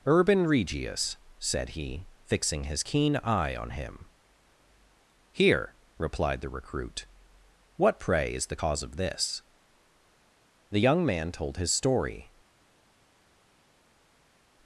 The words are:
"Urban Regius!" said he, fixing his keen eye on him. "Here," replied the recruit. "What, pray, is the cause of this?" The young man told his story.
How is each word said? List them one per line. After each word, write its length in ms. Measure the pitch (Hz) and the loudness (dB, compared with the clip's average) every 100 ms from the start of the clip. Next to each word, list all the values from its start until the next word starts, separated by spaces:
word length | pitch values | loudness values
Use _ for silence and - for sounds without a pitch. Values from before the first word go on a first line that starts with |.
| 135 | 6
"Urban 400 | 170 185 196 165 | 6 6 6 6
Regius!" 680 | 143 87 73 60 95 - - - - | 2 2 -4 -6 -6 -6 -8 -18 -8
said 320 | - - 62 | -4 -2 -4
he, 380 | - 69 69 - - | -6 -8 -8 -12 -20
fixing 400 | - 101 - 76 | -2 -2 0 -4
his 200 | 69 78 | -4 -6
keen 360 | - 147 147 147 | -2 2 2 2
eye 400 | 117 104 73 60 | 0 0 0 -4
on 140 | 57 | -8
him. 380 | - 62 - - _ _ _ _ _ _ _ _ _ _ _ _ | -8 -10 -12 -20 _ _ _ _ _ _ _ _ _ _ _ _
"Here," 440 | - 190 82 50 - _ - | 4 4 4 0 -16 _ -6
replied 440 | 80 - 76 67 | -4 0 -2 0
the 80 | 67 | -6
recruit. 580 | 65 - 71 58 - - - - - _ _ _ | -10 -8 -8 -8 -10 -14 -20 -20 -20 _ _ _
"What, 240 | - 196 - | 2 2 2
pray, 340 | - 85 64 | 0 0 0
is 140 | 64 - | -4 -6
the 100 | |
cause 280 | - 82 73 | -4 -2 -2
of 140 | 65 69 | -4 -4
this?" 460 | 92 - - - _ _ _ _ _ _ _ _ _ _ _ _ _ | -6 -4 -6 -6 _ _ _ _ _ _ _ _ _ _ _ _ _
The 100 | 104 | 2
young 260 | 123 170 | 4 4
man 260 | 160 87 82 | 2 0 -2
told 280 | - 76 71 | -4 -6 -2
his 140 | 87 | -2
story. 640 | - 131 123 69 52 - _ _ _ _ _ _ _ _ _ _ _ _ _ _ _ _ _ _ _ _ _ _ _ | 0 2 0 -2 -6 -18 _ _ _ _ _ _ _ _ _ _ _ _ _ _ _ _ _ _ _ _ _ _ _